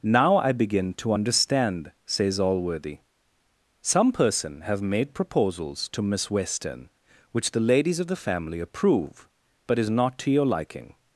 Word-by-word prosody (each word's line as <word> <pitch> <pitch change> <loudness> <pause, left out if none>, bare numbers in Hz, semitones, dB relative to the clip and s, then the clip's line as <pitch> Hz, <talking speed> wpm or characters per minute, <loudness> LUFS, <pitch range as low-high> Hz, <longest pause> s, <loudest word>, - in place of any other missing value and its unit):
"Now 125 - +6
I 135 -8 +2
begin 100 -7 -1
to 110 - -1
understand," 110 - +2
says 95 -1 0
Allworthy; 90 -6 -2 0.8
"some 255 +4 +4
person 80 - 0
have 100 +2 -3
made 105 +8 -2
proposals 85 - -2
to - - -6
Miss 100 0 -2
Western, 85 -10 -4 0.4
which 115 - 0
the 115 - -1
ladies 145 +10 +3
of 180 - -2
the 190 - -2
family 85 - -5
approve, 85 - -1 0.4
but 120 -1 +1
is 110 -2 0
not 125 +3 0
to 140 +1 -1
your 145 +1 +4
liking." 125 -4 -4
105 Hz, 150 wpm, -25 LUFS, 90-130 Hz, 0.8 s, Now